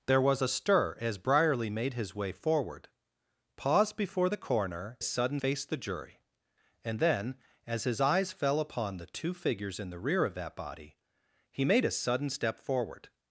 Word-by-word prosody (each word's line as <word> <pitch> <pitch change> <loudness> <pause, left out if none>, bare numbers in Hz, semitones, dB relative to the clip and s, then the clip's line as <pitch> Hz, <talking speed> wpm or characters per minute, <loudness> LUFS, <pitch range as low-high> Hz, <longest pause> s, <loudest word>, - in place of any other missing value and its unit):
There 130 0 +6
was 135 0 +3
a 130 - +3
stir 195 +8 +3
as 115 -3 -2
Brierly 135 - +4
made 115 +5 -2
his 110 -6 -5
way 100 -2 -3
forward, 145 - -1 0.7
paused 210 +10 +3
before 185 -3 +1
the 210 - -2
coroner 105 - -2
sudden 130 +4 0
faced 140 0 -1
the - - 0
jury; - - -7 0.6
and 115 -1 -3
then, 130 -7 +2 0.3
as 115 -2 -2
his 125 0 -1
eyes 185 +8 +3
fell 145 -3 +1
upon 115 -10 -3
the 85 -1 -11
two 165 - -4
figures 100 - -3
in 95 -3 -7
the 90 - -10
rear - - +2
of - - -3
that - - -8
body 75 -1 -11 0.5
he 135 - -1
made 245 - +6
a - - +3
sudden 130 +4 0
step 120 -4 -1
forward. 125 -5 -3
130 Hz, 180 wpm, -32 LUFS, 110-145 Hz, 0.7 s, There